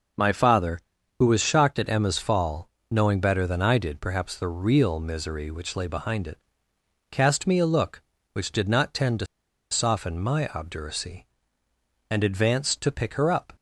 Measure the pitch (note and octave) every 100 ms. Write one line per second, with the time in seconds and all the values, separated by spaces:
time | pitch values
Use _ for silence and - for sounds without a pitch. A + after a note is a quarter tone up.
0 | _ - G#2 G2+ B2+ A2 F2 E2 _ _
1 | _ _ A#2+ A2 - D#3 C#3+ - G2 G#2+
2 | G2+ - - G2+ E2 D#2 - _ _ A2
3 | G#2 G2 G2 F#2+ F2+ F2 G2 B2 F2 D2
4 | - F#2 F2+ - F2+ E2+ G2 C#3+ A2 D#2+
5 | D#2+ D#2+ D#2+ D#2 D2+ D#2+ E2+ - F2+ F2+
6 | - A2 E2 E2 _ _ _ _ _ _
7 | _ - C3+ D3 F#3 F3+ E3 D#3+ F#2+ -
8 | _ _ _ G2 - - G2 A#2+ D3+ -
9 | C3 A2+ - _ _ _ _ - A#2 A2
10 | F#2 E2+ G#2+ D3+ D3 E2+ E2 - D2+ -
11 | - F2 _ _ _ _ _ _ _ _
12 | _ G#2+ G#2 F#2+ A2 B2+ C#3+ - C#3+ -
13 | A#2 - D#3 F3 - -